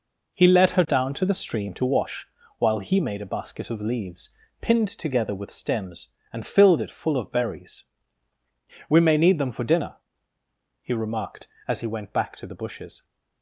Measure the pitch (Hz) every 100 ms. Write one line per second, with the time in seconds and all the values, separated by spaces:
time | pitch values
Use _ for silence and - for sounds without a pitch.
0 | _ _ _ - 180 180 185 - 165 135
1 | 131 139 185 185 - 110 101 - 127 131
2 | - - - _ _ _ 113 110 95 -
3 | 135 101 101 107 - - - 110 107 123
4 | 95 82 - _ _ _ - 233 208 -
5 | 151 123 110 98 101 - - 120 95 87
6 | - _ _ 117 - - 202 151 107 -
7 | 160 139 101 123 120 85 90 - _ _
8 | _ _ _ _ _ _ _ - - 160
9 | 160 156 170 160 131 - 120 165 95 -
10 | _ _ _ _ _ _ _ _ - 120
11 | 110 113 98 - - _ - 117 113 107
12 | 101 117 104 - 95 92 110 - 90 -
13 | _ _ _ _